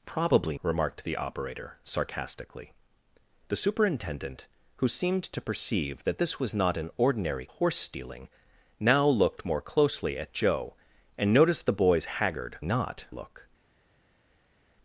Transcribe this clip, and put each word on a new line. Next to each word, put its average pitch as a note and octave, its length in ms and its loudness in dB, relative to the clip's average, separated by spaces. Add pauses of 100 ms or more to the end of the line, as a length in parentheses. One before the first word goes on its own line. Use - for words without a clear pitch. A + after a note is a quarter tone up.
"Probably," A2+ 560 0
remarked D#2+ 420 -2
the E2 120 -4
operator, C2+ 680 -8
sarcastically. - 880 -8 (760)
The - 80 -2
superintendent, A#2+ 920 -2 (280)
who B2+ 120 2
seemed F3+ 360 0
to - 180 -8
perceive D#2 640 -2
that F2 160 -2
this E3+ 200 -2
was A#2+ 140 -2
not F2+ 240 2
an D#2+ 200 -6
ordinary F#2 480 0
horse - 320 -2
stealing, - 500 -8 (520)
now C#3 280 4
looked G2+ 380 4
more D#2 160 0
closely F2 560 0
at C#2+ 160 -10
Joe, C#2+ 420 0 (400)
and G#2 160 2
noticed D#3+ 340 6
the B2 60 4
boy's F2+ 340 4
haggard, C#2+ 560 -4
not G#2+ 480 -4
look. - 380 -14 (1400)